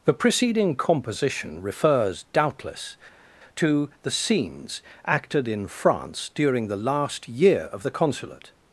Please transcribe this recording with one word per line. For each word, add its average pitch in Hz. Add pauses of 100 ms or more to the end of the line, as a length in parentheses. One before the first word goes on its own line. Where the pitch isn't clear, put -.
The 147
preceding 214
composition 117
refers, 104
doubtless, - (560)
to 147 (100)
the 131
scenes - (240)
acted 143
in 104
France 80
during 127
the 101
last 143
year 127
of 101
the 135
Consulate. 69 (180)